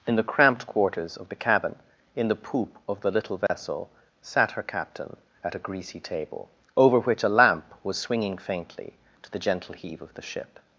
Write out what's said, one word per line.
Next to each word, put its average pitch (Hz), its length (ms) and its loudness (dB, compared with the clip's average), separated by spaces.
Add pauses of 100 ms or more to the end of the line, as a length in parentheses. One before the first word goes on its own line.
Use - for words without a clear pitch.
In 120 80 2
the 110 80 2
cramped 135 420 4
quarters 90 500 0
of - 140 -16
the - 60 -10
cabin 98 400 2 (400)
in 117 120 0
the 107 80 0
poop - 520 -6
of 101 140 -6
the 98 100 0
little 101 260 -2
vessel 95 540 -4 (320)
sat - 280 2
her - 120 -8
captain - 520 -8 (280)
at 87 120 -6
a - 40 -8
greasy 95 400 -10
table, - 500 -8 (260)
over 127 240 8
which 117 240 0
a 110 60 2
lamp 104 540 4
was 98 160 -4
swinging 104 380 -4
faintly - 580 -8 (260)
to - 80 -20
the 101 100 -8
gentle 92 360 -2
heave 80 280 -12
of 82 120 -18
the - 100 -14
ship. - 360 -12 (180)